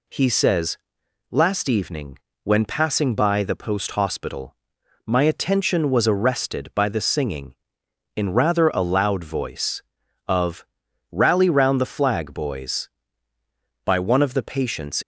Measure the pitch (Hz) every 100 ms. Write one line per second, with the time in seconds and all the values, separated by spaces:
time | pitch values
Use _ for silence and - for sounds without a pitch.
0 | _ - 131 - 127 92 82 - _ _
1 | _ _ _ 123 170 196 - 110 90 80
2 | 71 69 _ _ 101 104 107 - 156 -
3 | 139 107 104 104 101 92 - 104 - -
4 | 98 - 78 69 64 _ _ _ _ _
5 | - 120 151 - - 196 - 170 151 127
6 | 110 98 117 123 - 73 71 - 104 107
7 | - - 127 76 69 - _ _ _ _
8 | _ - 101 98 151 170 160 101 87 92
9 | 104 98 80 76 65 67 - - _ _
10 | _ _ - 92 87 82 - _ _ _
11 | _ 85 127 180 185 139 135 135 127 -
12 | 139 98 73 71 73 67 65 - - _
13 | _ _ _ _ _ _ _ _ - 92
14 | 92 131 143 127 - 139 127 - 73 -